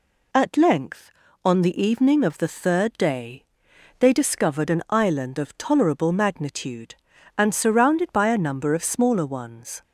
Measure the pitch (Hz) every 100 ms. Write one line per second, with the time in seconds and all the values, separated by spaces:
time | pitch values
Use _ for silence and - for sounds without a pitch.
0 | _ _ _ 262 254 - 339 160 127 -
1 | - _ _ _ 190 180 175 - 202 233
2 | 262 294 202 - 160 - 185 175 226 -
3 | 175 131 117 127 _ _ _ _ - _
4 | 254 262 285 - 170 147 151 170 - 220
5 | 208 143 127 131 147 - - 294 180 147
6 | 165 180 208 - 143 - 139 120 113 -
7 | _ _ - - 208 - 226 220 254 320
8 | 349 208 214 233 156 135 147 165 - -
9 | 247 220 143 135 117 113 - - _